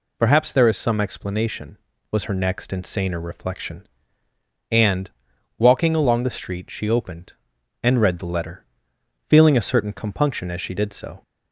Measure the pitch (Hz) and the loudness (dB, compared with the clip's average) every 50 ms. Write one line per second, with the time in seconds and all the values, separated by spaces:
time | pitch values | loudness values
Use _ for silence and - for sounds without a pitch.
0 | _ _ _ _ 117 110 139 156 - - - 139 123 113 104 - - 120 110 107 | _ _ _ _ 2 4 4 2 2 0 2 4 4 4 4 2 -2 -2 0 0
1 | 104 98 - - - 101 98 107 113 110 - - 78 71 98 _ _ _ _ _ | -2 -2 -4 -8 -6 -4 -2 -2 -2 -2 -4 -8 -12 -14 -16 _ _ _ _ _
2 | _ _ - 107 - - 98 95 92 92 92 - - - 98 92 90 - - 101 | _ _ -4 -4 -2 -2 -2 0 0 -2 -2 -4 -6 -6 -6 -6 -6 -6 -4 -4
3 | 95 95 90 85 82 85 - _ - 92 92 - - - 82 90 - _ _ _ | -2 -2 -4 -4 -6 -8 -10 _ -6 -6 -6 -6 -10 -12 -12 -12 -16 _ _ _
4 | _ _ _ _ _ _ _ _ _ _ _ _ _ _ 113 113 113 104 95 92 | _ _ _ _ _ _ _ _ _ _ _ _ _ _ 2 2 4 4 2 -2
5 | 95 - _ _ _ _ _ _ _ _ _ _ 110 120 127 - 165 165 160 160 | -4 -8 _ _ _ _ _ _ _ _ _ _ 4 4 4 4 2 0 0 2
6 | 147 127 120 120 123 127 - - - - 92 87 90 - - - 110 107 113 127 | 2 2 2 2 0 -4 -6 -6 -8 -8 -8 -8 -8 -12 -10 -6 -2 0 0 0
7 | - - 82 85 87 - _ _ _ _ _ _ _ _ _ _ - 123 131 123 | -2 -4 -12 -12 -14 -20 _ _ _ _ _ _ _ _ _ _ 0 0 2 4
8 | 110 95 90 85 98 87 87 85 82 90 87 - _ _ _ _ _ _ _ _ | 4 2 2 0 -6 -4 -4 -4 -4 -6 -12 -16 _ _ _ _ _ _ _ _
9 | _ _ _ _ _ _ 151 151 160 156 147 120 - - - 117 - 104 98 - | _ _ _ _ _ _ 6 6 8 6 4 2 0 2 0 0 0 0 -8 -6
10 | - 104 - - 143 147 - - 95 90 87 87 - - 90 87 107 107 - - | -8 -8 -2 0 -2 -2 0 -4 -6 -6 -6 -6 -6 -6 -2 -2 -4 -4 -4 -12
11 | - - 85 - _ _ _ _ _ _ | -12 -12 -12 -14 _ _ _ _ _ _